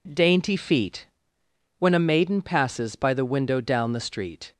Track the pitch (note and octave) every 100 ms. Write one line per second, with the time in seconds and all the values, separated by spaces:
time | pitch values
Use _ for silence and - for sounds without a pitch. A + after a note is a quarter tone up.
0 | - D3 E3+ F3+ F#3+ F#3+ - D3 F#2+ -
1 | - _ _ _ _ _ _ _ F3+ F3
2 | E3 D#3 F3+ G3+ - E3 C3 - A2+ -
3 | C3+ C3 B2+ C#3 C3 C3 A#2+ B2 A#2 A#2
4 | - - F#2 D#2 -